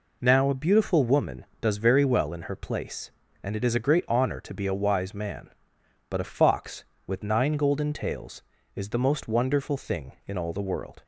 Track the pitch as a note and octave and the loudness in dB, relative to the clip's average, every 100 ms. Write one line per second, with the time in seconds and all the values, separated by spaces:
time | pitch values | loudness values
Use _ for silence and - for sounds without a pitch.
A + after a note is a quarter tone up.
0 | _ _ B2 C3+ C#3 C3+ D3+ G#3 - E3 | _ _ 4 4 4 0 4 4 4 2
1 | A#2 C#3 F2 B1 - _ A2 G#2 A#2 C3+ | 4 2 0 -10 -14 _ -2 2 4 4
2 | C#3 A#2 D2+ E2+ - G2 - G#2+ - - | 4 2 0 -4 -8 -10 -4 -4 -4 -12
3 | - _ _ _ - G#2+ A#2+ A#2 B2 D#3 | -14 _ _ _ -6 -2 0 0 2 2
4 | - A#2 B2+ C2+ - - G2 G2 G2+ G2 | 2 0 0 -2 -8 -4 -2 0 2 2
5 | F#2 G2+ G#2 C2 G1+ _ _ _ _ _ | -2 -6 -8 -8 -14 _ _ _ _ _
6 | _ F2+ F#2 - D3+ C#2+ - - _ _ | _ -4 -4 2 4 4 -6 -16 _ _
7 | - F#2+ G#2 A2 C#3 D3+ C#3+ C#3+ D3 C#3+ | -8 -6 -2 0 0 0 0 0 -2 -2
8 | F#2+ C2+ A#1 - _ _ _ - G2+ B2 | -4 -4 -10 -16 _ _ _ -8 -4 0
9 | C3 D3 - A2 C3 C#3+ - C#3+ - F2+ | 0 0 0 0 2 0 0 -6 -2 -4
10 | C2+ - - G2 E2+ G2 G2 E2+ G1+ - | -4 -16 -6 -4 -2 -2 -2 -4 -6 -16